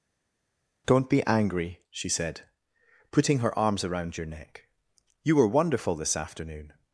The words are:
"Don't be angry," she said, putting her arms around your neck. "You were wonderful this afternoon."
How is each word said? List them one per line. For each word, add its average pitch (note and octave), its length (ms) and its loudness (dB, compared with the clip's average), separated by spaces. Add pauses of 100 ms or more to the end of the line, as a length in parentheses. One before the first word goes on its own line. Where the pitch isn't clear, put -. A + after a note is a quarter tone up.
(840)
"Don't C3 240 4
be C#3 140 2
angry," F#2 680 0
she - 200 -8
said, E2 320 -4 (680)
putting D3 280 2
her A#2 200 0
arms G#2 260 0
around F2 340 -6
your E2 80 -8
neck. - 420 -16 (540)
"You D3+ 140 2
were A#2+ 120 6
wonderful B2+ 460 0
this D#2 200 -4
afternoon." D#2 600 -10 (180)